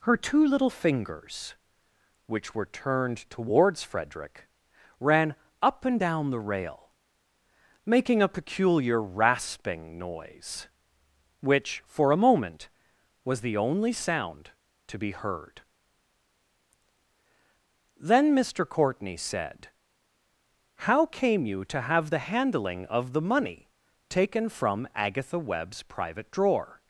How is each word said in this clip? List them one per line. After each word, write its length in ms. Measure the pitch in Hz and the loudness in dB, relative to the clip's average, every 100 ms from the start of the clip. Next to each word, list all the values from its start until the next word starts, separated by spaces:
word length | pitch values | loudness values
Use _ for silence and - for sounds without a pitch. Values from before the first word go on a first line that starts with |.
Her 160 | - 233 | 2 2
two 260 | - 294 | 4 4
little 280 | 302 277 262 | 4 4 2
fingers, 800 | - 170 135 95 78 - - - - _ _ _ _ _ _ | 2 0 2 -2 -10 -14 -14 -14 -18 _ _ _ _ _ _
which 300 | - 110 - | -6 -6 -4
were 100 | 113 | -6
turned 640 | 98 - 135 131 127 113 - | -6 -6 -4 -2 -2 -6 -10
towards 540 | - 117 123 190 160 | -10 2 6 6 2
Frederick, 640 | - 95 76 78 73 - _ _ _ _ _ _ | -8 -8 -8 -12 -14 -16 _ _ _ _ _ _
ran 360 | 135 156 156 143 _ _ | 4 4 4 -4 _ _
up 240 | 254 - | 0 2
and 160 | 254 240 | -2 0
down 300 | 180 160 143 | 0 0 -2
the 100 | 120 | -4
rail, 520 | 104 98 87 - _ _ _ _ _ _ _ _ _ _ | -2 -4 -4 -10 _ _ _ _ _ _ _ _ _ _
making 360 | - 240 247 226 | 2 2 4 2
a 140 | 196 | 2
peculiar 680 | - - - 190 170 120 117 | 0 -10 0 4 4 2 0
rasping 1000 | 101 92 113 123 - - 101 82 80 82 | -2 2 4 4 -4 -8 -8 -8 -10 -10
noise, 680 | 90 82 78 - - - - _ _ _ _ _ _ _ | -10 -10 -14 -18 -14 -14 -16 _ _ _ _ _ _ _
which 420 | 135 139 - - | 2 2 0 -12
for 260 | _ - 139 | _ 2 4
a 120 | 160 | 6
moment 460 | 240 214 92 82 - _ _ _ _ _ | 6 4 0 -10 -20 _ _ _ _ _
was 160 | 127 127 | -6 -4
the 160 | 120 104 | -2 0
only 340 | 113 180 226 | 0 0 -2
sound 600 | 233 - 165 90 73 - _ _ _ - | -4 -4 -2 -4 -10 -20 _ _ _ -16
to 100 | 104 | -6
be 140 | 104 | -6
heard. 500 | 92 104 87 - - _ _ _ _ _ _ _ _ _ _ _ _ _ _ _ _ _ _ _ _ _ _ _ _ | -4 -6 -6 -10 -20 _ _ _ _ _ _ _ _ _ _ _ _ _ _ _ _ _ _ _ _ _ _ _ _
Then 360 | 156 240 302 | 2 4 6
Mister 320 | 269 240 - | 2 0 -4
Courtney 520 | 160 - 139 123 98 85 | -4 2 0 0 -10 -8
said: 500 | - 98 76 - - _ _ _ _ _ _ _ _ _ _ _ - | -6 -6 -6 -12 -20 _ _ _ _ _ _ _ _ _ _ _ 2
"How 200 | 269 320 | 2 2
came 380 | - 254 208 | 0 0 2
you 220 | 117 95 95 | 0 -4 -4
to 80 | 143 | -6
have 300 | 120 165 156 | 0 0 0
the 180 | 156 - | -4 -2
handling 580 | 226 269 151 98 90 92 | -2 0 -2 -2 -6 -2
of 260 | 120 127 | -4 -2
the 100 | 143 | -4
money 460 | 170 269 127 85 _ _ _ _ _ | 0 0 -2 -8 _ _ _ _ _
taken 400 | 185 190 - 220 | 0 0 0 -4
from 400 | - 113 101 131 | -2 -2 -2 -6
Agatha 460 | - 104 104 135 175 | -4 -2 -4 -6 -6
Webb's 440 | 135 85 82 - | -4 -6 -6 -12
private 480 | - - 85 82 110 | -14 -8 -8 -8 -10
drawer?" 500 | - 196 131 - - | 0 2 2 -4 -16